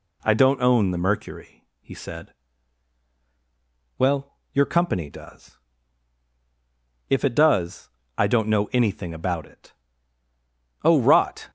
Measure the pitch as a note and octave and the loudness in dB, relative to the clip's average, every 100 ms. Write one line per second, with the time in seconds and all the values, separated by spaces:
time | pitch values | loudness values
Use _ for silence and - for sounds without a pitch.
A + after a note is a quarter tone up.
0 | _ _ - A2+ C3 C3+ B2+ B2 G2 F2+ | _ _ -2 2 2 2 2 2 0 0
1 | F2+ G#2+ - E2 - _ _ _ - F#2+ | 0 -2 -6 -14 -16 _ _ _ -16 -12
2 | - E2 - _ _ _ _ _ _ _ | -10 -12 -14 _ _ _ _ _ _ _
3 | _ _ _ _ _ _ _ _ _ _ | _ _ _ _ _ _ _ _ _ _
4 | C3 C#3+ - _ _ C3+ C#3 E3+ F3+ F#2+ | 0 0 -6 _ _ -2 2 0 0 -4
5 | D2+ - D#2 - - _ _ _ _ _ | -4 -12 -14 -18 -20 _ _ _ _ _
6 | _ _ _ _ _ _ _ _ _ _ | _ _ _ _ _ _ _ _ _ _
7 | _ C3+ C3 A#2+ D#3 G#2+ F2 - - _ | _ -2 0 2 2 2 -2 -10 -20 _
8 | _ - G#2 A#2 G#2+ G#2+ G#2 B2 A2+ - | _ -2 2 2 2 0 0 0 0 -2
9 | F2 E2 F2+ E2+ C#2+ - - _ _ _ | -8 -4 -4 -4 -8 -20 -20 _ _ _
10 | _ _ _ _ _ _ _ _ E3 D#3 | _ _ _ _ _ _ _ _ 0 2
11 | A#2+ E3 E2+ - - | 4 2 2 -10 -18